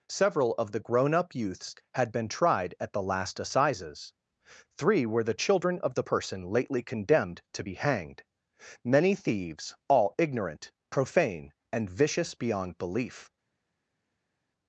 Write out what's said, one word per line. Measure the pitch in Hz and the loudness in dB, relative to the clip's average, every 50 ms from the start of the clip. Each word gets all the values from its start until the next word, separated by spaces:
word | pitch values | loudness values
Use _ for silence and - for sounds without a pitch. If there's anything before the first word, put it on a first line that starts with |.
| _ - | _ -10
Several | - - 190 202 170 156 131 117 - | 0 2 2 2 4 2 2 2 2
of | - 117 101 | 0 -2 -2
the | 101 110 | -4 -6
grown | - - 117 123 135 147 156 | -4 2 2 4 4 4 2
up | 170 180 - - | 0 0 -2 -4
youths | 131 110 95 90 - - - - - _ _ - | -4 -4 -4 -4 -8 -12 -16 -16 -18 _ _ -2
had | - 127 113 | -2 -2 0
been | - 120 113 | 0 -4 -4
tried | 104 - - 170 170 139 - - 87 - _ | -4 0 2 4 4 4 2 0 -4 -6 _
at | - - | -10 -4
the | - 107 95 | -4 -4 -2
last | 95 95 95 92 - - - | 0 -2 -2 -2 -6 -6 -8
assizes, | 98 - - 131 139 151 127 92 87 78 73 - - - _ _ _ _ _ _ _ _ - - - _ _ | -8 0 2 2 4 4 0 -2 -8 -12 -14 -14 -18 -20 _ _ _ _ _ _ _ _ -20 -20 -20 _ _
three | - 135 175 220 170 123 | 0 2 4 4 4 2
were | 110 110 117 113 | 2 2 0 2
the | 113 110 | 0 -2
children | - - - 202 180 - 180 180 175 | -2 2 2 2 2 2 0 -2 0
of | - 135 123 | -4 -2 -2
the | - | -2
person | 123 - 120 101 - - - 95 90 | -2 0 0 0 0 -4 -8 -8 -6
lately | 87 104 123 135 - 135 123 123 | 0 0 0 0 0 -4 -4 -4
condemned | - 131 110 101 92 151 151 110 87 87 - _ _ | -4 -6 -6 2 4 4 4 4 -2 -8 -14 _ _
to | - - | -12 -10
be | - 104 | -8 -8
hanged, | 90 - - 147 131 101 80 71 67 - - _ _ _ _ _ _ _ - - - _ _ | -8 -2 -2 0 0 -2 -4 -10 -14 -18 -20 _ _ _ _ _ _ _ -20 -20 -20 _ _
many | 123 131 147 170 190 202 | 4 4 6 6 4 0
thieves, | - - - 117 98 90 82 76 - - - - _ _ _ | 0 -2 -2 -2 -2 -4 -8 -10 -12 -14 -14 -14 _ _ _
all | 139 123 104 101 - - | 4 4 4 2 2 0
ignorant, | 170 156 131 117 98 85 76 - - - _ _ _ _ | 0 0 0 -4 -4 -4 -6 -10 -16 -20 _ _ _ _
profane, | - 143 131 - - 185 165 117 90 78 71 71 _ _ _ _ | -2 -2 -2 2 2 2 2 2 -2 -8 -12 -16 _ _ _ _
and | - 117 113 92 | -4 -4 -4 -4
vicious | 90 101 143 151 - 180 170 - | 2 0 2 2 2 -2 -4 -4
beyond | - _ 127 117 104 98 92 90 82 | -6 _ -2 -2 -2 -2 -4 -6 -6
belief. | _ 92 87 90 120 123 98 - - - - _ _ _ _ _ _ _ _ _ _ _ _ _ _ _ _ _ _ _ _ _ _ _ _ _ _ _ | _ -6 -4 -2 -4 -4 -4 -10 -16 -20 -20 _ _ _ _ _ _ _ _ _ _ _ _ _ _ _ _ _ _ _ _ _ _ _ _ _ _ _